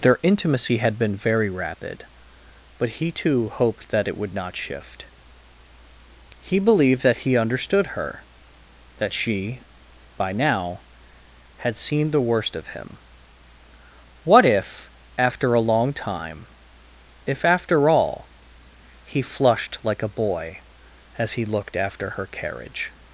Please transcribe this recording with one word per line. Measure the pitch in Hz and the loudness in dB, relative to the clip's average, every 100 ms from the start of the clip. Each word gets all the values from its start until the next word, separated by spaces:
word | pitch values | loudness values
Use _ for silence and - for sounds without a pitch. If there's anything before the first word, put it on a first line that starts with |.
Their | 127 123 | 4 4
intimacy | 170 202 - 131 - 117 | 2 2 2 0 0 0
had | 117 110 | 0 0
been | 110 | -2
very | 98 117 113 104 | 0 0 0 0
rapid, | 92 82 82 87 - - - - - - - - - | -4 -8 -8 -12 -14 -18 -20 -20 -20 -20 -20 -20 -4
but | 120 | -4
he | - 165 | -2 -6
too | - 165 131 107 | -2 2 2 0
hoped | - 120 - - | 2 0 0 -2
that | 110 101 | 0 0
it | 98 | -4
would | 101 | -6
not | 95 90 - | -6 -8 -8
shift. | - 69 - - - - - - - - - - - - - - - - | -8 -10 -12 -20 -20 -20 -20 -20 -20 -20 -20 -20 -20 -20 -20 -20 -20 -20
He | - 190 | -2 2
believed | 202 208 135 127 | 4 6 6 6
that | 131 117 | 2 2
he | 135 120 | 2 2
understood | 113 127 - 202 190 | 2 -2 0 0 0
her, | - 76 - - - - - - - - - | -6 -8 -10 -20 -20 -20 -20 -20 -20 -20 -6
that | 104 | -4
she, | - - 101 98 127 - - - - - - | -2 -2 -2 -4 -10 -16 -20 -20 -20 -20 -6
by | 95 | -4
now, | 101 147 107 90 87 - - - - - - - - | 0 0 0 -2 -8 -16 -20 -20 -20 -20 -20 -20 -6
had | 123 110 | -6 -4
seen | - 151 151 | -2 0 0
the | 147 | 0
worst | 117 113 - 82 | 2 0 -2 -8
of | - | -10
him. | - 50 - - - - - - - - - - - - - | -14 -14 -18 -20 -20 -20 -20 -20 -20 -20 -20 -20 -20 -20 -10
What | 160 226 175 | 6 8 8
if | 101 - - - - - - | 4 0 -16 -20 -20 -10 0
after | 127 - 127 | 0 2 2
a | 120 | 2
long | 113 113 127 | 4 2 2
time | 143 - 87 80 80 113 - - - - - - - - | -4 -8 -8 -8 -12 -18 -20 -20 -20 -20 -20 -20 -10 -6
if | 135 | 0
after | 170 180 - 160 147 | 2 2 2 4 6
all | 151 76 - - - - - - - - - | 4 2 -4 -14 -20 -20 -20 -20 -20 -20 -20
he | - 139 | -6 -4
flushed | 127 - 135 110 - - | -4 2 2 2 -4 -6
like | 110 104 | -4 -2
a | 107 | -4
boy | 110 107 85 82 92 - - - - - - | -2 -2 -2 -6 -14 -20 -20 -20 -20 -18 -6
as | 110 | -4
he | - | -2
looked | 110 107 - 90 | -2 -4 -4 -4
after | 98 - 95 | -4 -4 -8
her | - 98 | -6 -8
carriage. | - 80 62 58 - - - - | -8 -8 -10 -12 -10 -10 -12 -20